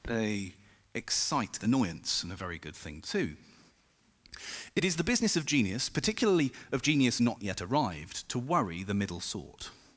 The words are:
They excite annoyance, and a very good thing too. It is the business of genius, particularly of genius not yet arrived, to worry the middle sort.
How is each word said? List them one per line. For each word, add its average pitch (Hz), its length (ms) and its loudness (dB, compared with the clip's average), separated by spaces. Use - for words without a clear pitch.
They 107 500 -2
excite - 680 -2
annoyance, 107 600 2
and 87 80 -8
a 98 40 -8
very 90 240 -6
good 78 160 -12
thing 78 260 -12
too. 101 360 -2
It - 80 4
is 180 120 2
the 165 80 0
business 233 320 2
of 160 100 0
genius, 117 440 2
particularly 175 640 2
of 135 120 -2
genius 135 380 4
not 120 240 4
yet 98 180 -2
arrived, 92 720 -2
to - 80 -2
worry 120 460 0
the 101 100 -2
middle 95 260 0
sort. - 520 -10